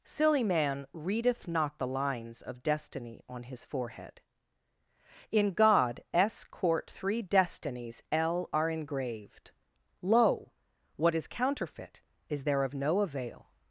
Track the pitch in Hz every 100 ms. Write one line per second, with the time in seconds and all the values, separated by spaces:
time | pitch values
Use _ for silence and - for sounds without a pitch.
0 | - - 311 294 214 170 147 139 139 165
1 | 160 220 240 240 - 165 151 _ 127 131
2 | 139 123 117 117 - 120 147 151 - -
3 | 120 117 - 123 120 127 - 135 117 -
4 | 92 - _ _ _ _ _ _ _ _
5 | _ - - 220 208 170 220 190 123 123
6 | - 170 214 - - - 175 165 - -
7 | 190 226 190 196 175 - 143 123 120 -
8 | _ 156 160 175 180 156 160 160 147 139
9 | 127 110 101 - - _ _ _ _ _
10 | 180 233 214 123 - _ _ _ _ -
11 | 165 160 - - 254 285 165 - 92 -
12 | _ _ _ 143 143 139 135 139 139 190
13 | 196 139 123 123 - _ _